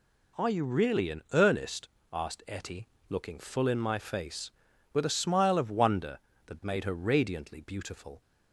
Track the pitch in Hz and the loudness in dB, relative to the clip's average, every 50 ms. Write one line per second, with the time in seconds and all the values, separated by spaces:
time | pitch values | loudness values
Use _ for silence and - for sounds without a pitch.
0 | _ _ _ _ _ _ _ - 190 233 220 175 151 127 123 151 220 247 233 - | _ _ _ _ _ _ _ -2 0 0 2 0 0 2 4 4 4 4 4 2
1 | 95 80 78 78 - _ - 151 196 208 147 76 67 - - - - _ _ _ | 0 0 -4 -8 -8 _ 4 6 6 6 6 2 -2 -6 -8 -10 -12 _ _ _
2 | _ _ - 82 82 82 - - - - 101 95 - - 87 90 - _ _ _ | _ _ -4 -4 -4 -4 -6 -12 -10 -10 -10 -10 -8 -8 -10 -10 -12 _ _ _
3 | _ _ 98 92 - - 85 - - - - 131 131 127 120 117 113 110 110 104 | _ _ -6 -4 -4 -6 -12 -12 -14 -6 -2 0 2 2 2 0 0 -2 -2 -4
4 | - - - 98 82 76 - - - - _ _ _ _ _ _ _ _ - 143 | -4 -6 -6 -6 -6 -6 -10 -12 -12 -12 _ _ _ _ _ _ _ _ -2 -2
5 | 147 151 - - - 170 175 185 196 190 185 170 131 110 104 107 117 113 104 95 | 0 0 -2 -2 0 2 4 4 4 4 4 2 0 -2 4 4 4 6 4 2
6 | 80 73 67 - _ _ _ _ _ - 82 78 - 101 98 98 90 98 90 85 | -2 -6 -12 -14 _ _ _ _ _ -16 -16 -8 -6 -4 -4 -2 -2 -4 -4 -2
7 | 90 107 135 151 131 98 90 80 71 - - 78 76 - 98 101 - - 92 - | 0 2 4 4 2 2 -2 -8 -8 -12 -16 -18 -12 -10 -10 -8 -8 -10 -14 -14
8 | - 71 71 - _ _ _ _ _ _ | -14 -18 -18 -18 _ _ _ _ _ _